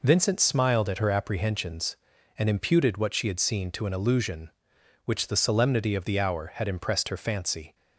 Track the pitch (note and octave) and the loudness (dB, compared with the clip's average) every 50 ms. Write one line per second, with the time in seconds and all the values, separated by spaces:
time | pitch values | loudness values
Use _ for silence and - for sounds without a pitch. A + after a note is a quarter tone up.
0 | - A#2+ D#3+ F3+ - G#3 F#3 - - - - C3+ B2+ B2+ B2 A2+ G#2 G2+ F#2+ - | 6 6 6 6 4 0 0 2 0 0 2 2 2 4 4 2 2 0 0 2
1 | G#2+ G#2 G2 G2+ - - G#2+ E2+ G2 A2 G#2+ - - F2 E2 E2 - - - _ | 2 2 2 2 0 -2 -2 0 0 0 -2 -2 -4 -6 -6 -6 -6 -8 -8 _
2 | _ _ _ _ _ _ _ - G#2+ G#2+ G#2 G2 - - E3+ E3+ D3 A#2+ F#2+ G2+ | _ _ _ _ _ _ _ -2 0 0 2 0 2 2 4 4 4 2 2 0
3 | G#2+ G#2 - - - G#2+ F#2 - - - A2+ G2+ F#2 F2+ - - A2+ G2 F#2 F#2 | -2 -2 -2 -2 -2 -2 -2 -2 -2 -2 -2 -2 -4 -6 -6 -4 -4 -4 -2 0
4 | G2 A#2+ B2+ B2+ G#2+ - E2+ D#2+ D#2+ E2 _ _ _ _ _ _ _ _ _ _ | 0 2 2 2 0 -2 -6 -8 -12 -16 _ _ _ _ _ _ _ _ _ _
5 | _ - A#2 - - - G#2 - - - G#2+ A2 A#2+ C#3 C3 A#2 G#2 A2 G2+ G2 | _ -4 -2 -2 -2 -2 -2 -2 0 2 2 4 4 4 2 0 0 0 -2 -2
6 | F2 G#2 G2+ G2 G2 F#2+ F2 D#2+ D#2 F2 - - G#2+ G2+ F#2+ F2 - - G2+ - | -2 -2 0 0 0 0 -2 -4 -6 -10 -8 -6 -4 -4 -4 -4 -2 -2 -2 -2
7 | - - - F2+ - A#2 G#2+ G2 F2+ - - E2 D2+ - _ _ _ _ _ | -2 -4 -6 -4 -4 -4 -4 -4 -4 -6 -6 -8 -10 -16 _ _ _ _ _